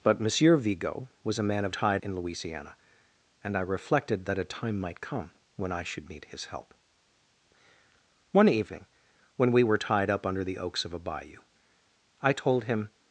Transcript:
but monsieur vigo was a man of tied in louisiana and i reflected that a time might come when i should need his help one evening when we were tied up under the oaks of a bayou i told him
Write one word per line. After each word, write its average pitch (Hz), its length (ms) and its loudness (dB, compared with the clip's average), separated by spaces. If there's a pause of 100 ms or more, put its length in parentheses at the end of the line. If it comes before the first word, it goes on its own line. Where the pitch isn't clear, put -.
but 110 180 4
monsieur 151 360 6
vigo 104 520 -4 (140)
was 107 140 -2
a 110 60 -2
man 101 220 0
of 95 100 -4
tied 98 320 0
in 98 180 -6
louisiana 85 600 -8 (680)
and 101 140 -4
i 92 40 0
reflected 95 640 -2
that 95 120 -2
a 92 60 -2
time 104 360 -6
might 87 200 -6
come 95 320 -8 (240)
when 92 160 -4
i 87 120 -6
should 78 260 -10
need 76 200 -14
his - 160 -12
help - 280 -14 (1600)
one 202 160 8
evening 110 380 0 (500)
when 123 160 4
we 123 120 8
were 107 140 4
tied 101 320 2
up 101 160 0
under 95 180 -2
the 92 140 -4
oaks - 280 -6
of 85 80 -10
a 85 60 -8
bayou 78 380 -10 (840)
i 135 100 4
told 127 340 0
him 107 260 -2 (180)